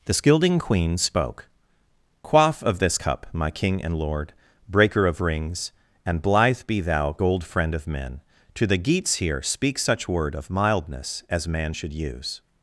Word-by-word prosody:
The - - -1
Scylding 170 +4 +5
queen 85 - 0
spoke: 85 -2 -1 0.8
"Quaff 155 0 +5
of 90 - 0
this 95 -4 +3
cup, - - -2
my 80 -2 -2
king 95 0 -2
and 85 +1 -3
lord, 75 -1 -4 0.4
breaker 105 0 +5
of 85 - -1
rings, 80 0 -3 0.3
and 85 -3 -2
blithe 115 +5 +4
be 110 -2 -1
thou, 75 -3 -1
gold 90 -1 +1
friend 85 -2 -2
of 80 -2 -6
men; 70 -4 -8 0.4
to 115 - +2
the 100 -2 +2
Geats 165 - +2
here 75 -8 -2
speak 135 0 -1
such 115 -1 0
word 80 -5 -2
of - - -10
mildness 90 -9 -1
as 85 -1 -2
man 80 -1 -3
should 80 -1 -8
use. 75 -1 -7
85 Hz, 170 wpm, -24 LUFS, 80-105 Hz, 0.8 s, Scylding